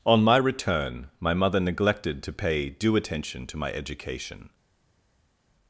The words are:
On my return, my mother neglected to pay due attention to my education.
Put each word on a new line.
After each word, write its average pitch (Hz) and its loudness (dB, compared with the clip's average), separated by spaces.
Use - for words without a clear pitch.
On 113 6
my 113 6
return, 78 -2
my 85 0
mother 95 2
neglected 90 0
to - -8
pay 76 -2
due 107 0
attention 76 -4
to 80 -12
my 71 -4
education. 65 -10